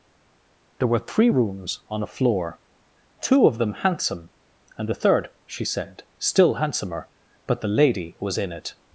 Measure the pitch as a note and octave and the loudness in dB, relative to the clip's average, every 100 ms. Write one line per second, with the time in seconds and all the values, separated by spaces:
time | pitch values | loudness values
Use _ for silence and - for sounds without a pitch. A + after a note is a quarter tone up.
0 | _ _ _ _ _ _ _ _ B2 A#2 | _ _ _ _ _ _ _ _ 0 0
1 | - - A#3+ C3+ A2 G2 F#2 - _ G#2+ | 0 2 4 4 0 -2 -10 -12 _ -6
2 | G#2 - B2+ G2+ E2+ - _ _ _ _ | -6 0 0 2 -4 -8 _ _ _ _
3 | _ _ - C#4 F#3+ A2+ G#2+ - F#3+ E3 | _ _ 0 4 4 4 -2 0 -2 -2
4 | - F#2 E2 _ _ _ _ - G#2+ - | -4 -6 -10 _ _ _ _ -8 -6 0
5 | G#3 C3 F#2 _ _ - A2+ - F2+ - | 2 2 0 _ _ -8 -6 -4 -8 -14
6 | _ _ - - E3+ G#2+ D3+ - F#2 E2+ | _ _ 0 4 4 2 -4 -4 -6 -8
7 | - _ _ _ - A#2+ G2+ A2 D3 G2+ | -10 _ _ _ -6 -4 0 2 2 2
8 | E2+ - G#2 F#2 F#2+ E2+ - - _ | -8 -8 -6 -4 -6 -8 -12 -18 _